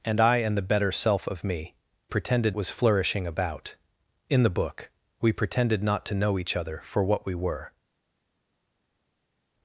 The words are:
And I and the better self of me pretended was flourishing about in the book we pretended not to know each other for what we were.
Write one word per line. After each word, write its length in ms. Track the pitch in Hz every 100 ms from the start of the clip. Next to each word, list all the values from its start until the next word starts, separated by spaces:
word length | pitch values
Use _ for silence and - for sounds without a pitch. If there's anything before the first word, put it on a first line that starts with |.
And 160 | - 107
I 180 | 113 123
and 200 | 110 101
the 60 |
better 280 | 95 104 98
self 360 | - 110 101 -
of 160 | 95
me 320 | 98 85 80 _ _ _ _
pretended 500 | 107 - 123 110
was 160 | 101 95
flourishing 560 | - 117 101 92 101 87
about 480 | 82 87 78 - - _ _ _ _ _
in 140 | 131
the 60 | 117
book 420 | 90 80 - - _ _ _
we 120 | 117
pretended 500 | 104 101 - 120 107
not 220 | 107 101 -
to 80 |
know 240 | 98 104 98
each 180 | 87 90
other 240 | 82 78
for 200 | - 104
what 240 | 95 104 -
we 80 |
were. 380 | 87 90 69 - _ _ _ _ _ _ _ _ _ _ _ _ _ _ _ _ _ _ _